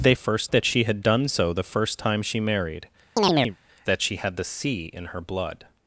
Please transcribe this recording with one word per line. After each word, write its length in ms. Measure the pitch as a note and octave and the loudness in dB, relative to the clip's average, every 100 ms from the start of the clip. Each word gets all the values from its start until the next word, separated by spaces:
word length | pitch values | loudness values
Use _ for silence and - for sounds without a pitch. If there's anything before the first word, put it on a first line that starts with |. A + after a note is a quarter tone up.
They 140 | B2+ | 6
first 340 | B2+ - A2 - | 4 0 -2 2
that 140 | B2 | 2
she 180 | - B2 | 2 0
had 180 | A2+ G#2 | 0 2
done 280 | A2 A2+ C#3 | 2 2 0
so 240 | - E2+ | 0 0
the 100 | E2+ | 0
first 340 | - G#2+ A2 - | -2 -2 -2 -2
time 240 | A2+ G#2+ | 0 0
she 200 | G#2 A2+ | -2 -2
married, 480 | G#2+ G#2 E2+ D#2+ - _ _ - G3 D#3+ A#2 F#2 _ _ | 0 -2 -2 -8 -14 _ _ 2 4 4 2 -4 _ _
that 140 | - F#2 | -2 0
she 180 | - G2 | 0 -4
had 200 | G2 F2+ | -4 -4
the 60 | |
sea 480 | F2+ - D3 G#2+ D#2+ | -8 -4 -4 -4 -8
in 120 | - F2 | -10 -10
her 140 | F2+ | -10
blood. 440 | F2 F#2 F2 D#2+ - _ | -6 -4 -4 -8 -20 _